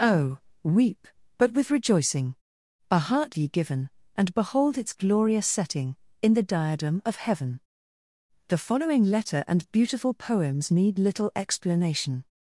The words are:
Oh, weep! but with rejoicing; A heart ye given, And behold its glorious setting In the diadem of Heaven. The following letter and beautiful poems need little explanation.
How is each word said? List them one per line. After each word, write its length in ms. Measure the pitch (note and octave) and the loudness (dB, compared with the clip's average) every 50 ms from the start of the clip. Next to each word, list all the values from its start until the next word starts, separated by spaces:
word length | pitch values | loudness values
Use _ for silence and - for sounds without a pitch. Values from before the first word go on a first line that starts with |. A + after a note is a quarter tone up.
| B3 | 4
Oh, 360 | A3+ G3+ D#3+ C#3+ C3 C3+ - _ - - _ - | 4 4 2 2 0 -4 -8 _ -20 -20 _ -2
weep! 440 | D#3 E3 A3 B3+ A3 - _ - - _ _ - - _ | 2 4 4 4 2 0 _ -18 -20 _ _ -20 -20 _
but 160 | - B3 B3 A#3+ | 0 0 2 2
with 160 | C#4 C4+ - | 0 0 0
rejoicing; 640 | C#4+ C#4 - - G#3+ E3 C#3 - - C#3 C3 B2+ C3 _ _ _ _ _ _ _ _ _ _ _ | 0 -2 2 4 4 4 4 0 -2 -2 -4 -4 -6 _ _ _ _ _ _ _ _ _ _ _
A 80 | F#3+ | 2
heart 380 | F3 D3 F3+ B3 C#4+ D4+ C#4+ - | 2 2 2 0 0 0 -2 -2
ye 120 | D#3 D3+ C#3+ | -4 -4 -2
given, 420 | - F3 D#3+ - C#3 C3 C3 C#3 _ - - - _ | -2 -4 -2 -2 -4 -4 -4 -8 _ -20 -20 -10 _
And 160 | - G3 F#3 | -2 -2 0
behold 460 | - A3+ G#3 - - C4+ C#4+ D4 C#4 C4+ | 0 -2 -2 0 0 0 0 2 0 -2
its 160 | A3 - - | -6 -8 -6
glorious 520 | _ F#3+ F#3+ G#3 G#3+ A3 A3 A3 G#3+ G3 | _ 0 2 2 2 2 2 0 0 -2
setting 480 | - - - F3 - - D3 C3 C3 C3+ _ - - - _ | -2 -2 -2 -4 -4 -4 -4 -4 -4 -8 _ -16 -20 -8 _
In 100 | - A3 | 2 4
the 100 | A3 A#3+ | 4 4
diadem 600 | G3+ - F#3 E3 D#3 D#3 D#3 D3+ D#3 D3+ D#3+ F#3+ _ | 2 0 -2 0 0 -2 -2 -2 -2 -2 -2 -2 _
of 120 | A#3 G#3 | -6 -6
Heaven. 420 | - - A#3 G#3 - C3+ B2+ B2 C3 _ _ _ _ _ _ _ _ _ _ _ _ _ _ _ _ _ | -4 -4 -4 -2 -2 -2 -6 -6 -8 _ _ _ _ _ _ _ _ _ _ _ _ _ _ _ _ _
The 120 | - F3+ D#3+ | -4 -4 -4
following 440 | - - A3+ C4+ D#4+ E4 D4 B3+ | 0 -2 -2 -2 0 2 2 2
letter 400 | G#3 F#3+ G#3 A3 A3 - - C#3+ - - | 4 4 2 0 -2 -2 -4 -4 -2 0
and 200 | F3 F3+ - _ | -2 -2 -2 _
beautiful 420 | - A3 A#3+ - - A#3+ - B3+ A#3 | 0 0 0 0 -2 -4 -2 -4 -4
poems 560 | _ - - A#3 G3+ D#3+ C#3 C3+ C#3+ D3+ - | _ -4 -2 -2 0 0 0 -2 -2 0 2
need 300 | E3+ F3 F#3+ G#3 F#3+ G3 | 2 2 2 2 2 2
little 320 | F#3+ G3+ F#3+ - G#3 G3+ _ | 0 0 0 -2 -4 -4 _
explanation. 880 | G3+ G3 - - - - F#3 E3+ E3+ F3 E3 D3+ - - C#3 C3 B2+ C3+ _ _ _ _ | -6 -6 -6 -8 -4 -2 0 0 2 0 0 -2 -2 -4 -4 -6 -6 -8 _ _ _ _